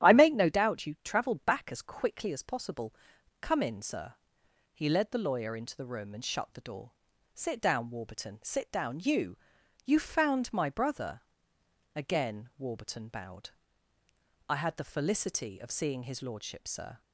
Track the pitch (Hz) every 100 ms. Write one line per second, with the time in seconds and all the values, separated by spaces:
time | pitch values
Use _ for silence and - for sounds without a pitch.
0 | 175 233 311 262 170 196 220 175 - 151
1 | - 214 240 180 - 180 - 117 - -
2 | 240 - 208 139 - 254 - 139 113 _
3 | - _ _ _ - 311 147 104 - 90
4 | 82 - _ _ _ _ _ _ 151 165
5 | 214 240 180 127 110 113 120 - 127 120
6 | 101 104 - - - - - 101 113 _
7 | _ _ _ - - 269 196 135 120 120
8 | 113 110 104 101 - 277 - 196 131 139
9 | 220 294 95 85 _ _ _ _ - 311
10 | - - 302 262 247 202 147 - 269 269
11 | 92 117 _ _ _ _ _ _ _ 151
12 | 143 170 123 104 120 - 127 113 107 120
13 | 110 110 92 92 - _ _ _ _ _
14 | _ _ _ _ - 143 165 - 139 -
15 | 151 208 190 - 113 95 - - 156 127
16 | 123 127 127 107 - - - - 95 117
17 | _